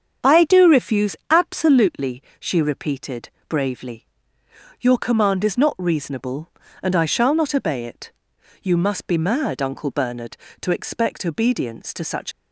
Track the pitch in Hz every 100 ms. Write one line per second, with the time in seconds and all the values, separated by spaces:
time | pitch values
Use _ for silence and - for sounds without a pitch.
0 | _ _ 262 320 339 370 359 294 - 208
1 | 208 - _ 330 359 - 320 262 196 -
2 | 135 123 _ _ - 175 147 139 156 135
3 | - 123 - _ _ 156 135 127 127 113
4 | _ _ _ _ _ - - _ 247 247
5 | - 220 208 190 208 240 294 - 175 156
6 | - 131 127 135 160 _ _ - 185 180
7 | 160 - 262 311 302 285 185 131 117 -
8 | - _ _ _ _ _ 185 175 190 196
9 | - 165 160 262 254 131 135 131 147 143
10 | 123 120 120 - - - - 175 - -
11 | 226 - 180 151 233 233 123 113 - -
12 | 165 156 - - _